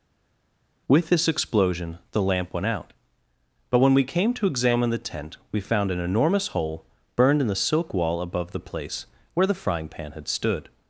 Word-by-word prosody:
With 160 +5 +5
this 175 -1 +4
explosion 90 - 0
the 105 - +1
lamp 90 -2 0
went 90 +4 -2
out; 105 -8 -3 0.8
but 125 - +4
when 135 +1 +6
we 135 0 +6
came 180 - +1
to 215 -5 -2
examine 120 -6 +2
the 115 - 0
tent 75 -4 -9
we 105 - -1
found 100 -1 0
an 90 -1 -2
enormous 145 - +2
hole 80 -2 -4 0.3
burned 140 +4 +5
in 125 - +1
the 100 - -1
silk 160 - +1
wall 85 -1 0
above 90 0 -4
the - - -5
place - - -7 0.3
where 185 +3 +4
the 200 - +1
frying 85 - -3
pan 75 -2 -10
had - - -13
stood. - - -1
110 Hz, 185 wpm, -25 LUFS, 90-150 Hz, 0.8 s, when